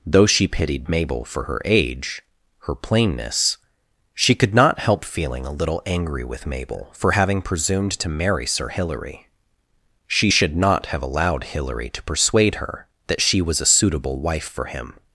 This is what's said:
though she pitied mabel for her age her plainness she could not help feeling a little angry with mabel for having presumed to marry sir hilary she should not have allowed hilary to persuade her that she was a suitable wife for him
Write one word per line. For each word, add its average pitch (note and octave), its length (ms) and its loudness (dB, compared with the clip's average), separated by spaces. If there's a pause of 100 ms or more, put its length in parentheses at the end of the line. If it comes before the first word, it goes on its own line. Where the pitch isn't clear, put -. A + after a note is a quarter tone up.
though F#2 200 6
she G#2 220 2
pitied C#2+ 420 -2
mabel D#2 340 -2
for - 200 -8
her - 200 -6
age C2+ 600 0 (380)
her C#2+ 140 -4
plainness D2+ 800 0 (580)
she - 200 4
could G2+ 180 2
not B2 260 4
help - 260 0
feeling C2 400 -4
a C#2+ 80 -6
little D#2 320 -2
angry E2 380 -2
with B1 240 -8
mabel B1+ 460 -8
for F#2 200 2
having G2 300 2
presumed F#2+ 520 0
to - 160 -4
marry D#2+ 380 0
sir - 220 -4
hilary - 580 -6 (800)
she - 240 2
should E2 260 2
not F#2+ 320 2
have D2 140 -6
allowed C#2 440 -2
hilary B1 440 -6
to - 140 -12
persuade - 580 2
her - 240 -10 (220)
that - 160 -2
she G2 180 2
was E2 180 0
a - 140 2
suitable C#2 460 2
wife D#2+ 260 -2
for - 220 -8
him B1+ 300 -12 (200)